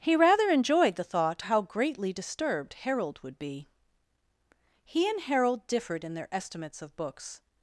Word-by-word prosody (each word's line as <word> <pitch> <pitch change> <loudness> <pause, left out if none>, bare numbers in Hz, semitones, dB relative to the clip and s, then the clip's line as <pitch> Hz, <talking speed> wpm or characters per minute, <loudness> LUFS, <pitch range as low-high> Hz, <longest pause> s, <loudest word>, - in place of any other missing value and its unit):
He 325 +2 +3
rather 385 +6 +7
enjoyed 290 - +5
the 180 - -4
thought 165 -2 -1
how 215 -1 +2
greatly 205 - -2
disturbed 190 - -4
Harold 250 - -3
would 130 0 -14
be. 145 0 -9 1.2
He 340 +5 +1
and 430 -2 -3
Harold 250 -6 +1
differed 175 -9 -3
in 165 0 -9
their 165 -1 -9
estimates 165 -5 -8
of 150 -1 -16
books. 155 -5 -9
210 Hz, 155 wpm, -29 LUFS, -, 1.2 s, rather